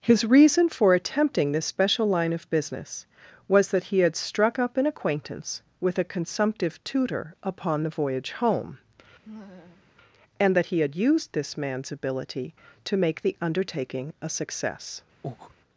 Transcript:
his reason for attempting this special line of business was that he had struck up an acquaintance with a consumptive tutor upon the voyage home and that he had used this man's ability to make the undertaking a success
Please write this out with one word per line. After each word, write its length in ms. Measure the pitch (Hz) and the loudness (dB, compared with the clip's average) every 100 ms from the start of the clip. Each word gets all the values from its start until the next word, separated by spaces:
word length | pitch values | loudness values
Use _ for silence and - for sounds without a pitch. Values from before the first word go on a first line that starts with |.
his 220 | - 226 | 4 4
reason 420 | 214 269 302 349 339 | 6 8 8 6 2
for 280 | - 202 | 4 4
attempting 560 | 180 - 285 294 202 143 | 4 2 0 0 2 0
this 160 | 147 - | 0 -4
special 400 | - 196 - 214 | -2 0 2 0
line 260 | 180 165 | 2 0
of 160 | 165 - | -2 -2
business 560 | 160 151 127 - - - _ - - - | -2 -2 -10 -10 -16 -18 _ -20 -20 2
was 220 | 196 196 | 4 4
that 160 | 185 | 0
he 140 | - 190 | 0 2
had 160 | 175 | 2
struck 420 | - - - 214 233 | 0 -6 0 0 2
up 180 | 247 | -2
an 120 | 262 285 | 0 -2
acquaintance 760 | 294 185 147 - - - - _ _ | -2 -4 -4 -6 -12 -10 -14 _ _
with 200 | 180 180 | -2 -2
a 120 | 175 | -4
consumptive 720 | 185 170 - 214 214 170 - | -4 -6 0 -2 0 -4 -4
tutor 520 | - 269 254 135 156 - | -4 -2 -2 -4 -8 -8
upon 420 | 190 185 180 151 | -8 -4 -2 -2
the 60 | 156 | -2
voyage 420 | 160 143 131 - | -2 -2 -2 -6
home 460 | - 233 151 90 135 _ _ - - 214 214 202 185 170 _ _ _ _ _ _ _ | -2 0 0 -4 -14 _ _ -20 -20 -18 -18 -16 -20 -20 _ _ _ _ _ _ _
and 180 | 196 180 | 2 2
that 100 | 170 | 2
he 120 | 170 | 0
had 160 | 147 | 0
used 380 | 156 240 311 - | 0 2 2 0
this 240 | 160 139 - | -6 -6 -6
man's 340 | 139 131 131 | -6 -6 -8
ability 640 | 143 135 131 139 139 147 _ - _ | -6 -4 -4 -6 -8 -8 _ -20 _
to 120 | - 196 | -4 0
make 240 | 170 160 | 0 0
the 160 | 190 - | -4 -2
undertaking 720 | 170 160 - 165 127 131 143 - | -4 -2 -4 -6 -6 -6 -8 -10
a 60 | 160 | -10
success 720 | - 156 - 123 71 - - _ _ - - - _ _ | -8 -8 -6 -6 -6 -14 -16 _ _ -14 -14 -20 _ _